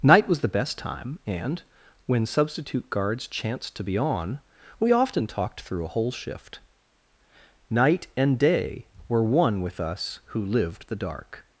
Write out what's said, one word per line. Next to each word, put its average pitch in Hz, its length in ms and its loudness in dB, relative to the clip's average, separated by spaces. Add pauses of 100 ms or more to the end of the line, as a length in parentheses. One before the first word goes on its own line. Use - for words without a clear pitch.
Night 180 240 8
was 175 140 2
the - 60 2
best 101 300 -2
time, - 500 -8
and, 110 340 -2 (460)
when 120 180 2
substitute 151 640 -2
guards 104 380 -2
chanced - 480 -6
to - 80 -6
be 92 140 -2
on, 113 420 -2 (400)
we 233 120 4
often 240 360 2
talked - 340 -4
through 85 240 -4
a 82 40 -8
whole 117 220 0
shift. - 480 -10 (1080)
Night 135 380 2 (100)
and 135 220 2
day 143 480 0 (200)
were 117 160 2
one 113 380 2
with 90 180 -4
us 82 480 -6
who 113 160 -4
lived 98 460 -2
the 113 60 -4
dark. - 500 -8 (160)